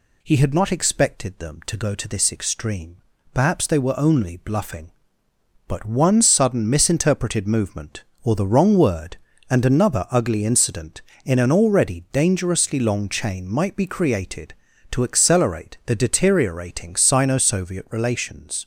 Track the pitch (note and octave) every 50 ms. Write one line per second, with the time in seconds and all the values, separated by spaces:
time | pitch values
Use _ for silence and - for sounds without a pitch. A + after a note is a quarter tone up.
0 | _ _ _ _ _ - D#3 B2 C#3+ C#3 C#3 E3+ G3 - F#3+ - - - - -
1 | C#3+ C3 - _ - G2 F#2 _ E2 D#2+ D2 D#2+ - - - F#2+ - G#2 G2+ G#2
2 | - G#2 G2+ G2 - - - - - - - - - A2 G#2 F2+ D#2+ E2 E2+ _
3 | _ _ _ _ _ - - B2+ B2+ D#3+ F#3 - - - E3 D3 B2+ C3 C3 -
4 | C#3+ D#3 D#3+ C3+ G2+ F2 F2 F2+ _ - G#2+ G#2+ F#2+ - - E2 D#2+ E2 _ _
5 | _ _ _ _ _ _ _ _ _ _ _ _ _ _ G2 E2+ - G#2+ A2+ B2
6 | D#3 F3+ G#3 A3+ A3 - - - C#3 B2 B2 A#2+ G#2+ G#2+ C3+ D3+ - - E3+ D3+
7 | - D#3 C3+ - - A2+ - A2+ G2 G#2 A2 A2+ G2+ F2 - D#2+ D2 D#2 _ -
8 | _ _ _ _ - A#2+ A2 G#2 G2+ F#2+ A2 C3+ E3+ G#3+ G#3+ F#3 D#3 G#2 E2+ D#2+
9 | D2+ - - - _ _ _ _ _ - C3 B2+ A2+ B2+ C3 D3+ G#3 G#3+ C3 G2
10 | F2 - B2 B2 A2+ A#2+ A2 G#2 G#2 A2 B2 A#2+ - - - E2+ D#2 D#2 - -
11 | - - - _ _ - C3 B2+ B2 A#2+ D3+ G3 A3+ A3 G3+ F#3 B2+ - F2 E2+
12 | F2 _ - C3 D3+ F3+ F#3+ E3+ F#3 F3 F3 D#3+ - - D#3 C3+ A#2+ A2 G2+ G#2
13 | G2+ F#2+ - - - A2 F#2 F#2 F#2 F2+ G#2+ C#3 F3+ G3+ - - G3 - - -
14 | F3+ C#3+ A#2 G2 F#2 - - E2 D#2 - - _ _ _ _ _ _ - - B2
15 | B2 - - - - - E3 F3+ E3 G#2+ E2 D#2 - - - - _ - A#2 -
16 | B2 A2+ - - - F#3+ G3 F3+ B2+ F#2 E2 E2+ F2 F2+ - - - E2+ F2 -
17 | - - C3+ C3 C3+ C3+ C3+ C3 - - - F#2+ F#2 F2 F#2 F#2+ - _ - A2
18 | A2+ A#2+ B2 - - - C3 - D2 - - - -